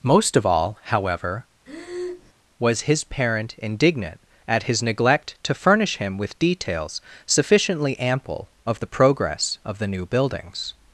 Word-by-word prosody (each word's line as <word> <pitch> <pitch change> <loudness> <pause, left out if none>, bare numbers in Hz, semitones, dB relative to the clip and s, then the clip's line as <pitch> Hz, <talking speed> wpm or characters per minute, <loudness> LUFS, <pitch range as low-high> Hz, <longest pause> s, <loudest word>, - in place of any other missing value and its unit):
Most - - +5
of - - +4
all, 105 +1 +1
however, 95 0 -2 1.1
was 115 -2 +1
his 150 +1 +1
parent 115 -4 -2
indignant 110 - 0 0.3
at 115 -1 +1
his 120 -2 +1
neglect 120 +6 +2
to 140 - 0
furnish 195 +4 +4
him 100 -1 -5
with 100 0 -7
details 95 - -1 0.2
sufficiently 150 -4 +3
ample 130 +1 -3 0.2
of - - -3
the - - -6
progress 135 +1 +2
of 105 -2 -7
the 105 - -4
new 95 -2 -5
buildings. 130 +7 -3
120 Hz, 135 wpm, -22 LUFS, 105-140 Hz, 1.1 s, Most